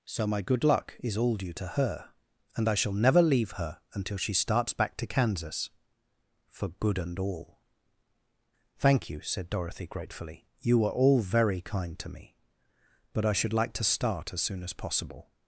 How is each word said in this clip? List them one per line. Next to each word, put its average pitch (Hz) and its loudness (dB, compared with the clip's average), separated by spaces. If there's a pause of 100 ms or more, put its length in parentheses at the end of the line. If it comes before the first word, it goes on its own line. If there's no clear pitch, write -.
So - -2
my 104 0
good 120 2
luck 147 2
is 104 -4
all 117 2
due 92 -6
to 92 -6
her, 104 -2 (460)
and 113 0
I 107 2
shall 101 0
never 127 6
leave 131 2
her 80 -6 (120)
until 98 -4
she - -4
starts 113 0
back - -2
to 113 -6
Kansas 95 -2 (760)
for - -6
good 95 0
and 87 -4
all." 95 -6 (1200)
"Thank 139 4
you," 78 -6
said - -6
Dorothy 87 -4
gratefully. 82 -10 (140)
"You 120 4
were 107 4
all 131 4
very 101 2
kind 87 -4
to - -10
me. 78 -14 (800)
But 107 0
I 107 4
should 107 0
like 113 0
to 110 -4
start 95 -2
as 87 -4
soon 92 -4
as 87 -8
possible." - -6 (180)